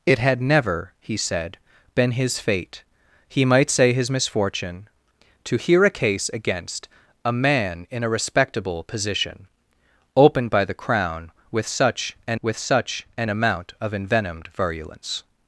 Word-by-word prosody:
'It 130 - +7
had 130 +1 +2
never,' 100 - +2
he - - -7
said, - - -3 0.3
'been 125 -1 +3
his 125 0 -1
fate, 90 -4 -3 0.5
he 135 - +2
might 130 +3 +5
say 125 -2 +6
his 130 -1 0
misfortune, 100 -6 -2 0.5
to 120 - -1
hear 175 - +5
a 205 - +6
case 100 - 0
against - - -5 0.4
a 120 - +1
man 120 -9 +1
in 120 -1 -5
a 115 - 0
respectable 105 -6 0
position, 100 -2 -3 0.7
opened 135 -3 +7
by 100 -2 +3
the - - -6
Crown 80 +1 -2 0.2
with - - -2
such - - 0
an 115 -1 -2
with 110 0 -3
such - - 0
an 115 -1 -2
amount 100 -4 -1
of 110 -1 -4
envenomed 95 -5 -2
virulence.' 80 -5 -5
115 Hz, 145 wpm, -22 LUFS, 95-130 Hz, 0.7 s, It